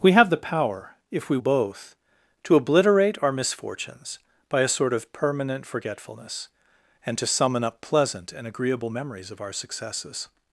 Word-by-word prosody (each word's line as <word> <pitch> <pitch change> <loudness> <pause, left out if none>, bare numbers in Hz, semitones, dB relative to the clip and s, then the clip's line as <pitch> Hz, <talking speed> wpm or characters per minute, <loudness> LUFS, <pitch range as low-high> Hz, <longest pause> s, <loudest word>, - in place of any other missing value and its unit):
We 190 -1 +9
have 235 -4 +9
the 165 - +4
power 145 - -3 0.2
if - - -5
we 145 - +2
both 130 -6 -1 0.5
to 165 - +7
obliterate 195 - +6
our 140 - +4
misfortunes 130 -2 -5 0.3
by 135 -2 +3
a 130 - +2
sort 125 0 +2
of 115 -1 -3
permanent 140 -2 -3
forgetfulness - - -8 0.6
and 120 -1 -3
to 120 - -1
summon 125 +1 +3
up 115 0 -4
pleasant 125 - 0
and 115 - -12
agreeable 120 +1 -3
memories 115 -5 -9
of 105 - -15
our 100 -1 -9
successes. - - -7
130 Hz, 160 wpm, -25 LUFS, 115-150 Hz, 0.6 s, We